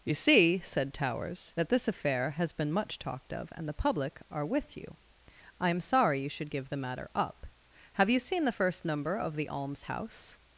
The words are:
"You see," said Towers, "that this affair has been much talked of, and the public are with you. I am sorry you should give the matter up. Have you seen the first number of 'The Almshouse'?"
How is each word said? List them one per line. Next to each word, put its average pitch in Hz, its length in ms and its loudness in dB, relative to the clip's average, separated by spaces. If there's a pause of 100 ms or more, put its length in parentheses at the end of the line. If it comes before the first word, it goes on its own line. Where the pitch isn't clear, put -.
"You 151 100 0
see," 185 460 8
said 139 340 -2
Towers, 127 600 -4
"that 165 140 0
this 247 180 4
affair 139 440 0
has 160 200 -2
been 147 200 -2
much - 280 -4
talked - 340 -8
of, - 220 -6
and 160 120 -6
the 151 60 -6
public 165 480 -2 (100)
are 147 140 -4
with 240 300 -4
you. - 220 -12 (640)
I 180 100 2
am 175 100 2
sorry 175 420 4
you 139 80 -4
should 151 200 -6
give 135 200 -4
the - 80 -4
matter 131 360 -6
up. - 320 -2 (480)
Have 196 160 4
you 247 100 4
seen 339 260 2
the 247 60 4
first 185 360 0
number 156 320 -2
of 160 180 -4
'The 151 140 -4
Almshouse'?" 139 920 -6 (180)